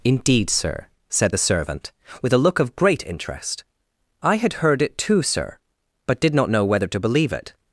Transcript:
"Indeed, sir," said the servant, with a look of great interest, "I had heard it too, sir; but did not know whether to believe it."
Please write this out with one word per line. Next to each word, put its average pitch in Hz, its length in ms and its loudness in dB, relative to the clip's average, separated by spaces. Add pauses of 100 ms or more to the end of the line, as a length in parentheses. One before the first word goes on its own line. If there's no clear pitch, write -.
"Indeed, 123 460 2
sir," - 380 -4 (220)
said 101 240 0
the 98 80 -2
servant, 76 520 -2 (320)
with 123 100 2
a 123 60 4
look 175 200 2
of 127 180 -2
great 190 300 2
interest, - 580 -10 (580)
"I 185 140 2
had 214 180 -2
heard 147 280 2
it - 140 -4
too, 202 260 2
sir; - 360 -4 (480)
but 131 140 0
did 156 140 2
not 127 160 2
know 107 140 2
whether 98 220 0
to 98 140 -4
believe 123 320 0
it." - 200 -10 (200)